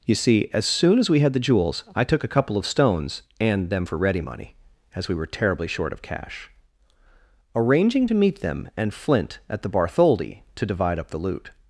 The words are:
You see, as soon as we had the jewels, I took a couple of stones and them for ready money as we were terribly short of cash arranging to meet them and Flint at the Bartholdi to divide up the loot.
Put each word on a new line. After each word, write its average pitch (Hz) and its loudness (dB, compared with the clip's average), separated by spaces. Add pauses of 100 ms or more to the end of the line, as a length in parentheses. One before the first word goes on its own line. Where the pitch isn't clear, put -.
You 113 4
see, 107 2
as 110 -2
soon 180 2
as 254 0
we 156 4
had 143 4
the 135 0
jewels, 101 0 (120)
I 110 0
took 151 0
a 104 -8
couple 107 0
of 95 -4
stones 90 0 (180)
and 101 0
them 92 -2
for 85 -6
ready 92 0
money 58 -12 (380)
as 95 -6
we 92 -2
were 78 -4
terribly 87 -2
short - -4
of - -14
cash - -12 (1040)
arranging 190 2
to 226 -2
meet 202 2
them 73 -6
and 107 -4
Flint - 0
at 107 -6
the 101 -6
Bartholdi 98 2 (120)
to 117 -4
divide 87 -2
up - -10
the 80 -8
loot. 87 -6 (180)